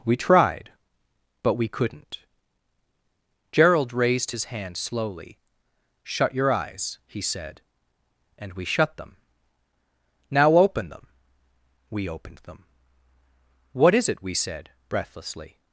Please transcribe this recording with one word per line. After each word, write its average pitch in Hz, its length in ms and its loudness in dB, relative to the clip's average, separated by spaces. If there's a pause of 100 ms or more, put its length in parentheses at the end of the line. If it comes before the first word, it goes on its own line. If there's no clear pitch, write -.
We 117 140 2
tried, 143 540 2 (720)
but 113 100 2
we 117 140 -2
couldn't. - 520 -6 (1300)
Gerald 156 420 4
raised 123 380 0
his 113 160 -8
hand 98 320 -10
slowly. 107 640 -8 (680)
"Shut - 280 -2
your 135 200 2
eyes," - 520 -6
he - 160 -12
said; 80 420 -8 (760)
and 98 140 -12
we 90 120 -8
shut - 320 -2
them. - 200 -16 (1120)
"Now 147 260 6
open 170 320 4
them;" - 200 -18 (840)
we 101 180 -4
opened 80 360 -12
them. - 220 -20 (1040)
"What 156 220 6
is 240 140 2
it?" - 140 -6
we 92 120 -6
said, 80 360 -8 (180)
breathlessly. - 680 -8 (140)